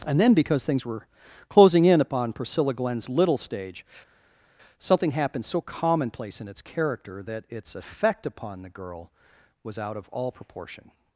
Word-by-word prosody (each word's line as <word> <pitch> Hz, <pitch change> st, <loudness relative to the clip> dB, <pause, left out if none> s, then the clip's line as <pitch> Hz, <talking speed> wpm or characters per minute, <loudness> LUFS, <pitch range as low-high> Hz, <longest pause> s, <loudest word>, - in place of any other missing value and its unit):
And 150 Hz, +1 st, 0 dB
then, 235 Hz, +4 st, +7 dB
because 155 Hz, -, +2 dB
things 135 Hz, -5 st, -1 dB
were 115 Hz, -2 st, -9 dB, 0.4 s
closing 185 Hz, -4 st, +8 dB
in 175 Hz, -4 st, +7 dB
upon 125 Hz, -4 st, -3 dB
Priscilla 135 Hz, +4 st, -2 dB
Glenn's 125 Hz, -3 st, -5 dB
little 160 Hz, +3 st, +2 dB
stage, 95 Hz, -6 st, -9 dB, 0.9 s
something 185 Hz, -4 st, +2 dB
happened 135 Hz, -5 st, -3 dB
so 175 Hz, -, -2 dB
commonplace 125 Hz, -, -3 dB
in 105 Hz, -, -12 dB
its 100 Hz, -, -14 dB
character 120 Hz, -, -5 dB
that 110 Hz, +1 st, -10 dB
its 115 Hz, -2 st, -11 dB
effect 215 Hz, -1 st, -3 dB
upon 100 Hz, -5 st, -10 dB
the 95 Hz, -, -17 dB
girl 90 Hz, -3 st, -14 dB, 0.5 s
was 110 Hz, 0 st, -12 dB
out 105 Hz, 0 st, -7 dB
of 100 Hz, -3 st, -13 dB
all 125 Hz, 0 st, -6 dB
proportion. -, -, -16 dB
125 Hz, 160 wpm, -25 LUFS, 105-160 Hz, 0.9 s, closing